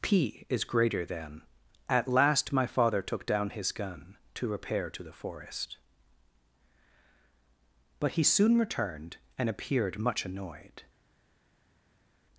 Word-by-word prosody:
p 165 Hz, -, +1 dB
is 120 Hz, -6 st, +1 dB
greater 115 Hz, -6 st, +1 dB
than 80 Hz, -3 st, -9 dB, 0.4 s
"At 125 Hz, 0 st, +2 dB
last 135 Hz, +3 st, +5 dB
my 130 Hz, -2 st, +3 dB
father 115 Hz, -5 st, +2 dB
took -, -, -5 dB
down 105 Hz, -1 st, 0 dB
his 100 Hz, -5 st, -2 dB
gun 95 Hz, -1 st, -9 dB, 0.2 s
to 120 Hz, -, -4 dB
repair 105 Hz, -2 st, -3 dB
to -, -, -10 dB
the -, -, -15 dB
forest; -, -, -8 dB, 2.2 s
but -, -, 0 dB
he 160 Hz, -, +2 dB
soon 215 Hz, +9 st, +7 dB
returned, 90 Hz, -, -2 dB, 0.2 s
and 125 Hz, -, 0 dB
appeared 110 Hz, -2 st, -2 dB
much 115 Hz, -2 st, 0 dB
annoyed. 95 Hz, -4 st, -10 dB
110 Hz, 120 wpm, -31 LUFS, 95-130 Hz, 2.2 s, soon